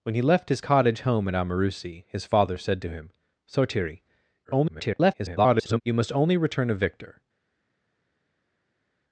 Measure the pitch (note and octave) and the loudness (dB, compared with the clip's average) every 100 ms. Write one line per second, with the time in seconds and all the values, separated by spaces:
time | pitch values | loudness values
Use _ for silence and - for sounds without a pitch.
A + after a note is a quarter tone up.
0 | A#2+ A2+ B2 F3+ - C3 - C#3 B2 A2 | -2 0 2 2 0 -4 2 4 4 0
1 | B2+ A2+ F#2+ F#2 F2+ F2+ G2 - F2+ E2+ | 0 0 0 -2 -2 0 0 -2 -14 -14
2 | _ G2+ - G#2+ F#2 F2+ - F#2+ F2 E2 | _ -10 0 2 2 -2 -4 -4 -4 -10
3 | E2+ _ _ _ _ - C3 A2+ E2 - | -14 _ _ _ _ -2 0 0 -4 -8
4 | _ _ _ _ - C3 D3+ - - G2 | _ _ _ _ -4 -2 0 -2 -6 2
5 | F3+ - F2 F2 G#2+ A2+ - A#2 A#2+ A#2 | 0 2 -6 2 4 4 0 -2 0 -2
6 | A2+ C#3 D#3+ F3+ D#3 - A#2+ G2+ F#2+ _ | 0 0 0 2 0 -2 -2 0 -2 _
7 | - - _ _ _ _ _ _ _ _ | -20 -20 _ _ _ _ _ _ _ _
8 | _ _ _ _ _ _ _ _ _ _ | _ _ _ _ _ _ _ _ _ _
9 | _ | _